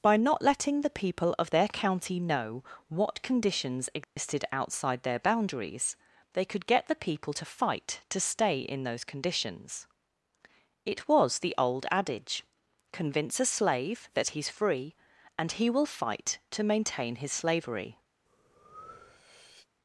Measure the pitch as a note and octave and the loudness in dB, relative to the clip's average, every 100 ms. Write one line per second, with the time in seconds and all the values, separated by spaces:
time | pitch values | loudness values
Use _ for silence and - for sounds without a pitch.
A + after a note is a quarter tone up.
0 | G#3 G#3+ B3 D#4 - C#4 - C#4+ C#4+ - | 8 6 6 4 4 2 0 2 0 0
1 | F#3+ - F3 - E3+ D#3+ G#3 - G3+ F#3 | -2 2 0 2 2 4 2 2 0 0
2 | - F3+ F3 C#3 A2 A#2+ - - _ D#3 | -2 -2 0 0 -2 -8 -12 -20 _ -2
3 | G#3 - - B3+ G#3 - C#3 B2+ B2+ - | 0 -2 0 2 2 0 -2 -4 -4 -8
4 | - - - C#3+ - C3+ - - C#3 B2+ | -12 -10 -4 -2 -2 -2 -2 -2 0 0
5 | B2+ A#2+ F#3 A3+ G3+ C3 F2 A#2 - - | -2 0 2 2 0 -2 -6 -4 -4 -6
6 | _ _ _ F#3 F#3 G3+ - A#3+ - D#4 | _ _ _ -4 -2 -4 2 2 2 -2
7 | - D3+ - D3 - - A3 A#2 - - | -2 -4 -4 -6 -8 -2 0 0 -6 -12
8 | _ F#3+ - - G#3+ C#3 - C3+ C3 A#2 | _ -4 -2 2 2 2 -2 -4 -4 -6
9 | - C#3+ E3 - A2+ E2+ - - - _ | -8 -4 -2 -2 -4 -8 -12 -14 -14 _
10 | _ _ _ _ - _ _ _ - - | _ _ _ _ -20 _ _ _ -8 -6
11 | - D4 C3 - F3 - B2+ B2+ - F#3 | 4 6 6 2 -2 2 2 0 0 0
12 | F#3+ A#2 - - - _ _ _ _ - | 0 -4 -6 -10 -10 _ _ _ _ -4
13 | D#3 D3 B2+ - B3+ - F#3+ B2+ C#3+ A#3 | 0 0 -2 0 0 2 2 2 0 -6
14 | - - - D3+ C#3+ - G#3 C3+ C#3+ _ | -4 -2 -2 -2 -6 -2 0 0 -4 _
15 | _ _ - - E3 - A#3 B3 D4 - | _ _ -8 -4 -4 0 2 2 0 -2
16 | A#2 G#2 - - _ - G#3+ G#3+ G#3+ - | -4 -4 -6 -8 _ -2 2 2 0 -4
17 | A#2+ A#2+ C#3+ - E3 E3 B2+ A2 G2 - | -6 -4 -6 -2 0 0 -2 -6 -6 -14
18 | _ _ _ _ _ _ C6+ C6+ C6+ C6+ | _ _ _ _ _ _ -20 -18 -18 -18
19 | - - - - - - _ _ | -20 -20 -20 -20 -20 -20 _ _